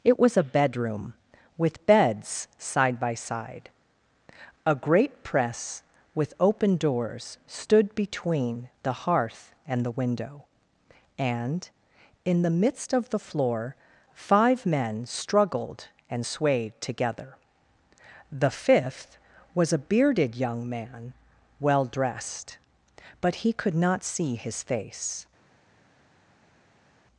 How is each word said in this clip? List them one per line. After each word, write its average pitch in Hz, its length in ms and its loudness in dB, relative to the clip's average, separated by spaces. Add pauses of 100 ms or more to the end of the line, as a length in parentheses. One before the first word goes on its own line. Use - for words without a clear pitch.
It 247 160 4
was 240 160 6
a 185 80 4
bedroom, 120 680 0 (460)
with 160 260 -2
beds 139 640 4 (100)
side 131 420 0
by 120 140 -2
side: - 560 -10 (960)
a 156 80 4
great 170 480 2
press - 640 -2 (320)
with 151 240 -2
open 196 360 2
doors 120 720 -4
stood - 480 2
between 131 760 -2 (120)
the 127 240 -6
hearth 143 480 0 (140)
and 123 180 0
the 120 120 -4
window; 123 480 -4 (760)
and, 127 500 -4 (560)
in 175 160 2
the 170 160 2
midst - 360 0
of 247 180 -2
the 214 80 -2
floor, 123 560 -2 (400)
five 240 500 2
men 123 400 0
struggled - 840 -2 (200)
and 120 160 -4
swayed 123 560 -2
together. 123 560 -4 (960)
The 139 180 0
fifth - 680 0 (360)
was 170 200 2
a 143 100 -2
bearded 208 500 2
young 120 320 -4
man, 120 460 -10 (480)
well 139 240 4
dressed; 123 720 -6 (640)
but - 240 -2
he 226 80 4
could 180 240 -2
not 180 280 2
see 139 320 -4
his - 260 -8
face. - 640 -6 (1900)